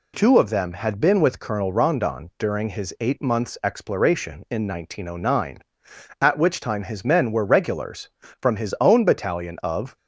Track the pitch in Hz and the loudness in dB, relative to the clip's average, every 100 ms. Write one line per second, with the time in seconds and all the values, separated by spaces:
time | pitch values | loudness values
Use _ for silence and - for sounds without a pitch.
0 | _ - 226 254 110 104 90 87 110 101 | _ 0 4 6 4 0 -2 -4 -4 2
1 | 160 202 143 - - 104 95 95 147 143 | 2 4 2 0 -6 -4 -2 2 2 2
2 | 92 65 82 _ 107 104 107 117 92 - | -2 -4 -14 _ -2 -2 -4 -6 -8 -4
3 | 113 139 135 117 120 - 101 - - 95 | -4 -2 -2 -2 -2 -4 -4 -4 -8 0
4 | 131 175 - 73 - 113 101 87 85 - | 2 0 -4 -14 -8 -4 -4 -6 -8 -10
5 | 87 87 104 135 76 53 _ _ _ - | -8 -4 0 0 -2 -10 _ _ _ -20
6 | - - 143 147 170 - 127 107 92 104 | -20 0 2 4 0 0 -4 -4 -4 -6
7 | 113 175 120 110 101 160 147 85 50 - | 2 2 2 0 4 4 4 -6 -6 -12
8 | - _ - - 127 104 107 - 139 240 | -18 _ -20 -2 0 0 -4 2 6 6
9 | 190 147 98 87 87 85 87 82 127 _ | 4 2 0 -4 -6 -6 -4 -4 -4 _